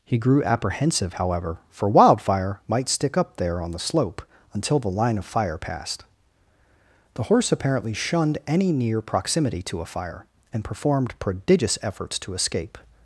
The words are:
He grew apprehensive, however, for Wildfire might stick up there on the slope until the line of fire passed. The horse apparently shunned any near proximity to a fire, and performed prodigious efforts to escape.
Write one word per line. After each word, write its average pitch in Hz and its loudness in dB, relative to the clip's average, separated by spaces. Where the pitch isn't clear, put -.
He 123 0
grew 127 4
apprehensive, 110 0
however, 87 -2
for - -2
Wildfire 104 6
might 123 0
stick - -2
up - -2
there 87 -2
on 85 -6
the 85 -8
slope - -2
until 123 0
the 113 -2
line 107 0
of 90 -6
fire 90 -2
passed. - -8
The 120 -6
horse 233 2
apparently 131 -2
shunned 151 0
any 185 2
near 113 0
proximity 98 -2
to 87 -6
a 80 -6
fire, 87 -10
and 110 -4
performed 135 -2
prodigious 104 2
efforts - -6
to - -10
escape. - -4